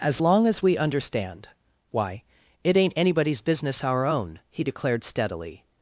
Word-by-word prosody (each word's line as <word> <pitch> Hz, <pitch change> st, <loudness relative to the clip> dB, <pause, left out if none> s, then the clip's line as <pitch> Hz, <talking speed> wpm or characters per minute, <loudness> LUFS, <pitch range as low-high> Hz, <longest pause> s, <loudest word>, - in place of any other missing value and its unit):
"As 150 Hz, +1 st, 0 dB
long 190 Hz, +7 st, +5 dB
as 215 Hz, -4 st, +1 dB
we 185 Hz, -3 st, +5 dB
understand, 125 Hz, -, -3 dB, 0.4 s
why, 105 Hz, 0 st, -3 dB, 0.4 s
it 180 Hz, +3 st, +3 dB
ain't 190 Hz, -3 st, +5 dB
anybody's 160 Hz, -7 st, +2 dB
business 140 Hz, -1 st, -2 dB
our 130 Hz, 0 st, +1 dB
own," 105 Hz, -, -2 dB
he 160 Hz, -, -5 dB
declared 130 Hz, -4 st, -2 dB
steadily. -, -, -5 dB
150 Hz, 155 wpm, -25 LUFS, 125-165 Hz, 0.4 s, long